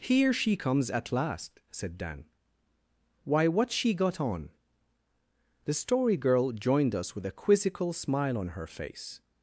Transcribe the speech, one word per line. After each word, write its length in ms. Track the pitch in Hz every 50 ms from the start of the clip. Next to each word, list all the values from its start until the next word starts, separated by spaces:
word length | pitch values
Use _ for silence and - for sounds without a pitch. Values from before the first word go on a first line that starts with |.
| -
"Here 300 | - 254 262 269 269 247
she 240 | - - 220 208
comes 360 | 190 - 135 131 143 131 104
at 200 | 98 117 - -
last," 480 | 123 123 151 160 98 85 - - _ _ _ _ -
said 240 | - - 90 85
Dan. 260 | 90 92 82 78 71 65 _ _ _ _ _ _ _ _ _ _ _ _ _ _ _ _ _ _ _ _
"Why 240 | 139 143 156 160 165
what's 260 | 165 202 247 - -
she 180 | - - 233
got 280 | 202 170 190 185 170 -
on?" 300 | 151 120 95 82 73 73 _ _ _ _ _ _ _ _ _ _ _ _ _ _ _ _ _ _ _ _ _ _ _
The 80 | - 151
Story 420 | - - - 247 262 254 240 202
Girl 380 | 139 127 131 127 127 127 135 117
joined 420 | 104 98 127 135 147 147 123 104
us 220 | 92 92 - -
with 80 | 104 92
a 80 | 95
quizzical 600 | - - - - 202 196 - 196 185 - 185 175 165
smile 440 | - - - 135 139 143 135 123
on 180 | 110 95 85 80
her 100 | 95 80
face. 540 | - - - 80 67 - - - - - - _ _ _ _